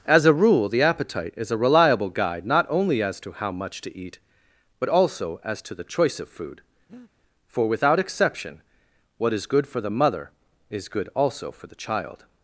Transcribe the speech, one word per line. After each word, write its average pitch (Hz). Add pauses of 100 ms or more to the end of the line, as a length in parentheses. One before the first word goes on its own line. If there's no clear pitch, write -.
As 151
a 160
rule 151
the 113
appetite 139
is 110
a 117
reliable 127
guide 87
not 143
only 160
as 98
to 92
how 104
much 95
to -
eat, 92 (600)
but -
also 139
as 107
to -
the 87
choice -
of 78
food, 73 (880)
for 113
without 143
exception 147 (560)
what 113
is 101
good 139
for 123
the 104
mother 104 (380)
is 104
good 95
also 123
for -
the -
child. 101 (200)